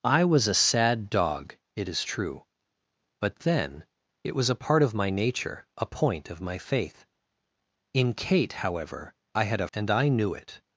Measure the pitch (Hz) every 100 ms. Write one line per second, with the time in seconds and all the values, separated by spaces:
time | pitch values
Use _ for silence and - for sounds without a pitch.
0 | 120 147 180 151 107 98 - 120 117 120
1 | 101 107 85 71 71 - _ - 95 82
2 | - - 87 67 _ _ _ _ _ _
3 | _ _ 104 - 165 165 71 73 - _
4 | _ _ - 135 120 123 - 156 139 104
5 | 98 95 113 - - - - - - -
6 | - 82 - 82 92 90 - 135 80 -
7 | _ _ _ _ _ _ _ _ _ 131
8 | 123 113 - 185 120 - 98 87 76 -
9 | - _ _ 113 101 107 87 107 104 107
10 | 143 123 104 - - - _